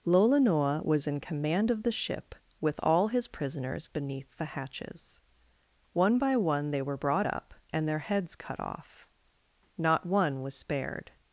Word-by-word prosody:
Lolonois 180 - +5
was 150 -2 +2
in 145 -1 -1
command 160 +8 0
of 220 -3 +1
the 235 - +2
ship, 225 - -4 0.3
with 155 -1 0
all 175 +6 +5
his 245 +1 0
prisoners 135 0 -5
beneath 135 -2 -6
the 165 - -3
hatches. 135 -2 -9 0.7
One 190 +7 +5
by 270 0 +3
one 150 -8 +1
they 140 -2 0
were 140 +1 -3
brought 145 +9 +2
up, - - -4 0.2
and 155 0 0
their 155 0 0
heads 200 0 -2
cut - - -8
off. - - -10 0.7
Not 160 +2 +3
one 175 -8 +2
was 135 0 -6
spared. 140 0 -4
155 Hz, 160 wpm, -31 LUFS, 145-200 Hz, 0.7 s, Lolonois